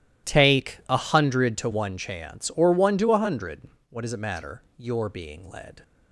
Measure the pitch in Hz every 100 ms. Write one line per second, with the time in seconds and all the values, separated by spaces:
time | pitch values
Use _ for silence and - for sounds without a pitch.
0 | _ _ - 147 139 135 - - - 131
1 | - 156 147 127 123 110 123 107 101 92
2 | - 90 78 - - - 175 175 196 196
3 | 226 214 214 139 87 - - _ _ 117
4 | 113 113 107 87 73 - _ - 117 117
5 | 107 92 78 76 92 - - - _ _
6 | _